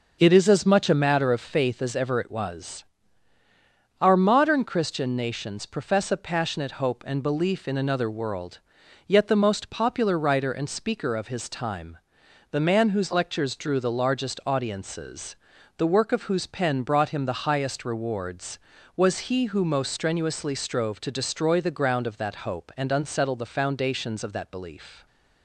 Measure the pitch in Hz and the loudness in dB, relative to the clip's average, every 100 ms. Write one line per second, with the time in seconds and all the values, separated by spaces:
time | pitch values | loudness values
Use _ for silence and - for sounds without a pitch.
0 | _ _ 170 190 190 196 196 196 - 151 | _ _ 8 8 8 6 6 4 4 2
1 | 143 143 135 120 - 160 127 120 127 123 | 4 4 2 0 0 0 0 0 -4 -2
2 | 127 123 - 107 95 85 90 - - _ | 0 -2 -2 -6 -6 -8 -14 -16 -18 _
3 | _ _ _ _ _ _ _ _ _ _ | _ _ _ _ _ _ _ _ _ _
4 | 185 185 190 254 302 294 226 180 151 - | 6 6 6 6 4 2 0 -2 -2 -4
5 | 127 123 117 113 113 101 - 147 - 196 | -2 -2 -2 -4 -8 -10 -8 -10 0 0
6 | - 190 - 170 127 - 139 - 131 120 | 0 -4 -2 -2 -2 -4 -6 -2 -2 -2
7 | - 139 139 147 185 190 - 135 139 135 | -4 -4 -2 0 0 0 -4 -2 0 0
8 | 113 110 113 95 90 - _ _ - - | -2 -2 -4 -4 -8 -14 _ _ -20 -20
9 | - 196 208 214 202 208 - - 233 - | 4 4 4 4 4 2 -6 -2 -2 0
10 | 214 175 147 135 135 - 147 - - 220 | 0 2 2 2 0 -4 -6 -6 -6 -4
11 | 139 110 107 123 - - 117 92 82 82 | -2 -4 -4 -8 -8 -6 -6 -6 -10 -18
12 | _ _ _ - _ 147 156 202 226 202 | _ _ _ -20 _ 0 2 4 4 2
13 | 185 175 175 - 135 - 151 135 120 120 | 0 0 0 -2 -4 -4 -2 0 0 0
14 | 127 135 131 - - 135 120 98 - - | 0 0 -4 -6 -2 -2 -2 -6 -10 -12
15 | 69 65 - - _ - - - 165 196 | -12 -12 -16 -18 _ -20 -20 -2 2 2
16 | 220 247 - 185 - - 175 135 123 147 | 2 -2 -2 -4 -4 -2 0 0 2 2
17 | 151 151 131 123 - 147 135 - 123 113 | 2 0 -4 -4 -2 0 -2 -6 -6 -4
18 | 113 104 90 90 - - _ - - - | -4 -4 -6 -10 -14 -16 _ -20 -14 2
19 | 185 - - 254 240 202 175 143 131 - | 2 2 -2 -2 0 0 0 0 -2 -4
20 | 165 170 160 - 151 135 - 131 110 104 | -2 0 -2 -4 -6 -6 -2 -2 -2 -4
21 | - 131 123 - 160 175 170 143 135 123 | -6 -6 -6 -2 2 2 0 0 0 0
22 | 120 107 107 - 117 87 - - 135 139 | -2 -4 -6 -4 -8 -8 -10 -8 -2 -2
23 | 151 - 135 123 117 - 139 135 131 127 | -2 -2 -2 -2 -6 -2 -2 -2 -2 -2
24 | 120 110 110 104 82 92 90 76 - - | -6 -6 -6 -8 -8 -10 -12 -14 -20 -20
25 | _ _ _ _ | _ _ _ _